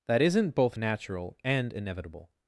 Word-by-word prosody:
That 115 +2 +4
isn't 175 - +4
both 125 -4 +2
natural 105 -5 -4
and 130 -3 0
inevitable. 90 -4 -10
110 Hz, 145 wpm, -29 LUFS, 90-130 Hz, -, That